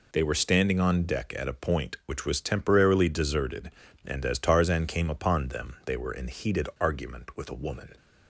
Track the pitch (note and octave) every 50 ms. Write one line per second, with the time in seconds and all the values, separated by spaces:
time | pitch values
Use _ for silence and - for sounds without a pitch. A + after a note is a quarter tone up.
0 | _ _ - D#2 D#2+ D2+ D2+ - - - F#2 F2+ G2 G2 F#2 F#2 F#2 F#2 F2 F2
1 | E2+ E2 C#2 C2 - - - - C2+ C2 C2 - - - F2 D#2+ C#2 - - -
2 | _ - D#2 - - D2+ D2+ - _ - A2 G2+ - - G2+ G2+ G2 G2 F#2+ F#2+
3 | F2+ E2+ D2+ E2+ D#2 C#2+ D2 D2+ C#2 B1+ A1+ - - - _ - - - - _
4 | _ - C2+ C2+ C2 B1+ B1 - - - E2 E2+ E2+ F2 F2 E2 E2 D2+ - E2+
5 | E2+ D#2+ D2+ - - F#2 F2 D2+ C2+ B1 B1 A#1+ A#1+ A#1+ B1+ - _ C2 B1+ A#1+
6 | B1 B1 - - B1+ B1 - - - A2 F#2+ E2 C#2+ - - _ - E2 D2+ B1+
7 | A#1+ A#1+ B1+ A#1 A#1+ - - - - - C2 B1+ C#2 D2+ B1+ A#1 - - - -
8 | _ _ _ _ _